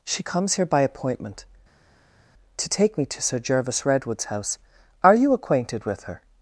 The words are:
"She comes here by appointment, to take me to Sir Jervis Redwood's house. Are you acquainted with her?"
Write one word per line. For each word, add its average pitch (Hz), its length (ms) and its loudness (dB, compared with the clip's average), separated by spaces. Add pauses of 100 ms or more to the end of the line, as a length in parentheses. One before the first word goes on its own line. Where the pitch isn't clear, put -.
"She - 200 -8
comes 190 320 -2
here 190 100 0
by 156 160 2
appointment, 127 640 -4 (1160)
to - 100 -6
take 214 300 0
me 143 80 0
to - 160 -10
Sir - 160 -2
Jervis 127 480 -2
Redwood's 135 400 0
house. 104 320 -6 (440)
Are 190 120 10
you 269 180 4
acquainted 127 540 -2
with 101 180 -4
her?" 90 160 -12 (220)